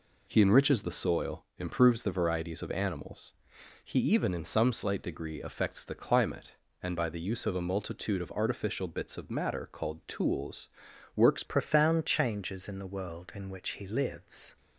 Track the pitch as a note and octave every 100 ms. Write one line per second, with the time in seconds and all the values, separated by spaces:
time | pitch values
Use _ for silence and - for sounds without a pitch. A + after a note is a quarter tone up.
0 | _ _ _ A#2 G2 A#2 C3+ A#2+ F2+ -
1 | F#2 E2+ C#2+ D#2+ _ - F2 - B2+ A#2
2 | G2+ F2+ E2+ E2 E2 E2 E2 - G2 D#2
3 | - - - _ _ - - - - C3+
4 | B2+ G#3 A2+ F2 E2+ - B2 - G#2 E2+
5 | F2+ D#2 D#2+ D2+ D#2+ - F#2 - - -
6 | - B2 G2+ - - _ _ _ F#2 F2
7 | E2 E2 F2+ A2+ G#2 F2+ F2 G2 - G#2+
8 | - F#2+ F2 - A2 - G#2 - F#2 E2
9 | D#2+ - D#2 A#2+ E3+ D2 - - D#2 D#2+
10 | - - E3 D2 C#2 - - - - -
11 | - - A#2+ - - C#3+ - D3+ D#3 E3
12 | D#3 - C3 G#2 - F#2+ G2 G2 F#2+ G2
13 | F#2 E2 F2+ G2+ G2 F#2+ - - F#2+ A#2
14 | B2 D#2 _ - - - _